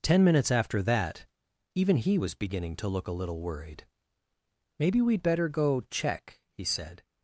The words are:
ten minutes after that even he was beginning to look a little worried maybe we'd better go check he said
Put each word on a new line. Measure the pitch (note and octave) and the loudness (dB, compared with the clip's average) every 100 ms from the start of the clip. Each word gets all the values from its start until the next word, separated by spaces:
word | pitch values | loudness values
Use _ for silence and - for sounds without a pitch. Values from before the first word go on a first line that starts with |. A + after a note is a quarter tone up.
ten | - F#3 | 4 6
minutes | F#3 D#3 - | 8 6 4
after | A#2+ A2+ G#2+ | 0 0 -2
that | F#2+ A#2 E2 - - _ _ _ _ | 0 0 -2 -8 -20 _ _ _ _
even | F#3 F#3 E3 | -2 2 2
he | C#3 G3+ | 2 0
was | F#2 | -2
beginning | - G2+ F#2 E2+ E2 | -4 -6 -4 -6 -6
to | G#2 | -4
look | F#2+ F2+ | -4 -4
a | |
little | F2 F2+ E2+ | -6 -6 -6
worried | E2+ D2+ D#2 D#2 - _ _ _ _ _ _ _ _ - | -6 -8 -10 -16 -20 _ _ _ _ _ _ _ _ -2
maybe | D#3+ A#3+ | 0 2
we'd | A#3+ A3 | 2 2
better | E3+ E3 E3 | 0 0 -2
go | D3 D3 C3 - | 0 2 0 -4
check | - C#3+ E2+ - - _ | -4 -4 -4 -10 -20 _
he | - | -10
said | F#2 - E2 F2 _ _ | -6 -6 -8 -16 _ _